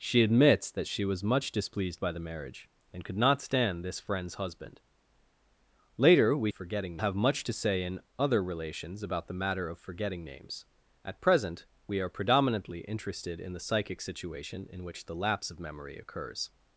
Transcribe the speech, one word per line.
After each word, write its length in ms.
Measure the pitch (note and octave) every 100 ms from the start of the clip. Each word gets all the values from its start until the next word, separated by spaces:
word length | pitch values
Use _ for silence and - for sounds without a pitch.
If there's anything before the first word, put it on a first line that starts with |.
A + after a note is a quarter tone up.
She 200 | - B2
admits 480 | A2 A#2 D3 G2+ -
that 160 | - E2
she 180 | -
was 180 | G2 F#2
much 280 | G#2 C3 -
displeased 480 | G#2+ - G#2 F#2 F2
by 120 | F2+
the 160 | E2 E2
marriage, 400 | D#2+ C2+ - - _ _
and 120 | F#2
could 140 | - F#2+
not 200 | B2 C#3
stand 460 | - B2+ A2+ F2
this 140 | F2+ -
friend's 340 | - F#2+ F2+
husband. 480 | - F#2+ - - - _ _ _ _ _ _ _ _ _ _ _
Later 400 | - C#3 E3+ A2+
we 140 | C#3+ G#2+
forgetting 480 | - F2+ G#2 F#2 E2
have 180 | G#2+ G2
much 280 | A#2+ C#3
to 100 | -
say 280 | - G#2+ F#2+
in 200 | F2+ F#2 _ -
other 240 | C#3 A#2
relations 580 | F2+ E2 D#2+ - E2+ G2+
about 260 | G2 F2 -
the 120 | F2+
matter 300 | G2 F#2 E2+
of 80 | E2+
forgetting 480 | - F2+ G#2 F2+ D#2
names. 400 | C2+ - - - _ _ _ G2
At 160 | -
present 420 | - F3 G2 E2+ - _ -
we 140 | G2
are 80 | F2+
predominantly 680 | - G2+ C3+ C3+ A2 - E2+
interested 600 | - G#2+ - - F2+ E2+
in 140 | F2+
the 60 | F2
psychic 420 | - A2 G2+ F#2+
situation 680 | - - F2 D2 - F#2+ F#2
in 140 | F#2
which 220 | F2+ - -
the 100 | E2+
lapse 340 | G2+ G2+ -
of 120 | D#2+
memory 360 | D#2+ D2+ C#2+ C#2
occurs. 520 | - - D#2 - - _ _